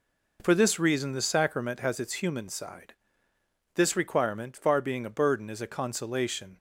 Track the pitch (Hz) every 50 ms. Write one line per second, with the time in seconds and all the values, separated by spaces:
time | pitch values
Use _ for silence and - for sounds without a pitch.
0 | _ _ _ _ _ _ _ _ - - 170 175 226 208 - - 165 160 151 135
1 | 139 139 131 131 - - - 156 156 151 - 135 120 120 123 - 131 131 117 -
2 | 120 - - - - 180 147 123 107 95 - - 113 95 92 87 - - - _
3 | _ _ _ _ _ _ _ _ _ _ _ _ _ _ _ - 175 170 - 185
4 | 160 - - 156 123 110 104 104 117 131 135 - - 156 147 143 131 139 131 127
5 | 117 107 110 - 147 143 139 110 107 107 110 107 117 - - - 131 120 120 -
6 | 120 113 123 131 127 117 - - 104 95 92 92